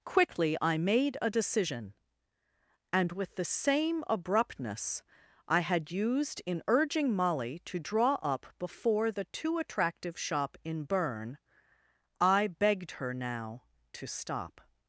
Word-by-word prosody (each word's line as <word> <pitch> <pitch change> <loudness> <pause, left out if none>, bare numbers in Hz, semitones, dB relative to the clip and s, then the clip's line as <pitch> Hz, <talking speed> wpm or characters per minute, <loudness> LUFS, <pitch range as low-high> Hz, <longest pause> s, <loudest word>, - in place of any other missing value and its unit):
Quickly 170 - +3
I 165 0 +3
made 240 - +3
a 230 - +2
decision; 175 - 0 1.0
and 180 -1 +3
with 195 +1 -5
the 180 - -2
same 310 - +2
abruptness 180 - -1 0.4
I 170 +2 +5
had 175 -2 0
used 240 +10 0
in 175 -2 -3
urging 285 0 +3
Molly 165 -7 0
to 180 - -5
draw 225 - +3
up 140 -3 -2
before 215 +5 0
the 200 -2 -5
too 325 - -2
attractive 170 - -2
shop 145 -3 -2
in 160 -1 -5
Bern, 135 - -2 0.8
I 195 +3 +6
begged 185 -1 +1
her 125 -2 -5
now 120 -2 -6 0.3
to - - -9
stop. - - -7
180 Hz, 130 wpm, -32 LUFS, 155-225 Hz, 1.0 s, I